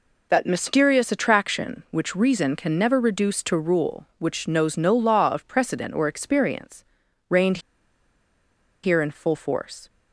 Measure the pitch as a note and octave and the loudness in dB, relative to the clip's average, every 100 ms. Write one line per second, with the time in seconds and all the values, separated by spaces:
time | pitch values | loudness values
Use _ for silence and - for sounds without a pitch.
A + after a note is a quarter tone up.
0 | _ _ _ E3+ F3 F3+ - C4+ C#4+ C4 | _ _ _ 0 2 -4 0 2 4 4
1 | A#3 G#3 - G#3 - - - - - D#3+ | 0 -2 2 2 2 -6 -6 -10 -8 -6
2 | D#3 F3+ B3+ A#3+ C#3 D3 F3 D#3 A3+ C4 | -6 0 0 2 -2 -2 -2 0 2 2
3 | A#3 G3 G3+ - - E3 D#3+ F3+ D3 - | 0 0 -2 -2 -4 -4 0 0 0 -6
4 | - _ E3 - - D#3+ D#3 D#3+ E3+ A#3+ | -20 _ -6 -4 -2 0 0 0 2 2
5 | A3 G#3+ D3+ B2 _ B3+ B3+ B2 A#2 - | 2 2 2 0 _ -2 -2 -6 -6 -2
6 | D3+ - - C#4+ G3 - - - _ _ | -4 -4 -2 0 0 -4 -12 -20 _ _
7 | _ _ _ F3+ F#3+ F3+ - _ _ _ | _ _ _ 2 2 -2 -8 _ _ _
8 | _ _ _ _ _ _ _ _ F#3 E3+ | _ _ _ _ _ _ _ _ 0 2
9 | D3+ - E3 D#3 - C3+ - - - _ | 0 -2 -4 -2 -4 -6 -6 -18 -20 _
10 | _ | _